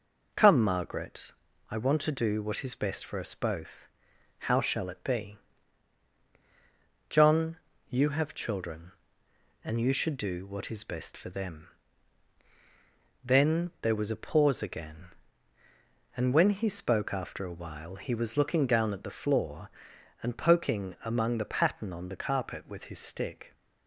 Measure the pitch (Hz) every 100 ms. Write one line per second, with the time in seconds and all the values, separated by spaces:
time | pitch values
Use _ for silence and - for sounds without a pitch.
0 | _ _ _ - 208 147 107 90 85 -
1 | 85 - - _ _ _ _ 113 127 151
2 | - 139 113 107 104 101 127 - 104 -
3 | - 98 87 - 113 90 80 - - _
4 | _ _ _ _ - 127 - 113 92 90
5 | - 120 104 104 _ _ _ _ _ _
6 | _ _ _ _ _ _ _ _ _ _
7 | _ - 151 160 160 165 _ _ _ 123
8 | 147 143 151 - - 98 87 80 85 _
9 | _ _ _ _ _ _ - 113 120 135
10 | 170 139 101 90 98 98 - 107 - 85
11 | - - 95 95 95 78 76 _ _ _
12 | _ _ _ _ _ _ _ _ _ _
13 | _ _ 120 135 147 165 175 _ 113 107
14 | 104 110 - 156 147 131 98 90 78 78
15 | 82 - _ _ _ _ _ _ _ _
16 | _ - 127 139 202 196 226 - - 110
17 | - 98 90 - 92 85 85 76 82 95
18 | - 113 117 - 143 165 131 117 110 98
19 | 101 - 143 135 78 78 101 - - -
20 | - _ 123 120 - 170 - 107 95 -
21 | 113 117 113 117 104 - 165 - 101 87
22 | 92 95 - 135 - 80 - 98 - 95
23 | - - 104 - - _ _ _